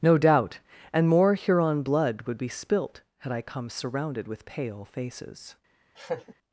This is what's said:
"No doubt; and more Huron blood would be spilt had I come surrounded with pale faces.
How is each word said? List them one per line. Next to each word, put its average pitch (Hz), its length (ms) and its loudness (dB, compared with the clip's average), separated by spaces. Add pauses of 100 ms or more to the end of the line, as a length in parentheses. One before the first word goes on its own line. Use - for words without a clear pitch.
"No 165 140 6
doubt; 143 440 4 (300)
and 165 160 2
more 185 280 6
Huron 165 500 2
blood 135 380 0
would 113 160 -8
be 123 100 -6
spilt - 540 -4 (180)
had 127 140 -8
I 117 80 -4
come 120 280 -10
surrounded 131 600 -6
with 110 160 -10
pale 104 400 -8
faces. - 720 -12 (960)